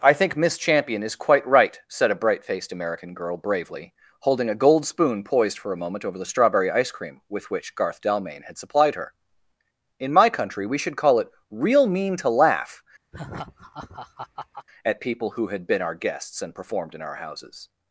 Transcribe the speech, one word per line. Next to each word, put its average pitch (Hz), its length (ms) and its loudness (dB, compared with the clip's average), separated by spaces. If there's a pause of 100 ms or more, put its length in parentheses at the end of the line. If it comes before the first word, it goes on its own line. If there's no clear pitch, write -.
"I 139 100 8
think 170 220 0
Miss 160 220 0
Champion 131 460 0
is 110 120 -6
quite 143 300 2
right," 127 420 4
said - 220 0
a 101 60 2
bright 104 280 0
faced - 280 -6
American 87 420 -8
girl, 87 240 -6
bravely, 82 560 -6 (280)
holding 123 280 0
a 107 60 -2
gold 143 320 6
spoon 120 360 -2
poised 110 360 0
for 101 140 -6
a 87 100 -6
moment 95 200 -8
over 95 140 -8
the 92 80 -8
strawberry 98 460 2
ice 120 180 0
cream 73 400 -14
with 101 220 -6
which - 240 -6
Garth 87 260 -4
Dalmain 95 440 -4
had - 120 -18
supplied 147 380 2
her. - 180 -10 (840)
"In 131 120 -6
my 208 200 6
country 101 340 -4
we 131 140 -2
should 151 180 -6
call 131 220 6
it 104 100 -2 (220)
real 214 340 4
mean 190 320 -2
to 135 140 0
laugh, 120 500 2 (2000)
at 107 160 -2
people 117 300 -6
who 113 160 -4
had 92 200 -8
been 101 140 0
our 85 140 -4
guests 85 480 -8
and 82 120 -12
performed 92 400 -8
in 78 60 -16
our 76 160 -12
houses." - 540 -16 (200)